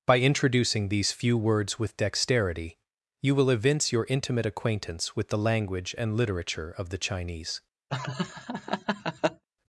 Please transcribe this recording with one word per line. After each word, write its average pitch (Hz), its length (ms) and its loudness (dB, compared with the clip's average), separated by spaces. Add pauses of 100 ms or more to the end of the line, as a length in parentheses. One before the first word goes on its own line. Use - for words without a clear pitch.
By 127 100 8
introducing 123 720 2
these 101 220 0
few 120 260 2
words 107 400 2
with 110 180 -4
dexterity 95 800 0 (460)
you 139 120 4
will 135 160 4
evince 131 400 2
your 113 180 2
intimate 127 380 0
acquaintance - 680 -4
with 107 140 -4
the 110 80 0
language 104 580 0
and 110 220 -2
literature 87 580 -2
of 90 140 -6
the 85 80 -4
Chinese. 87 640 -6 (2000)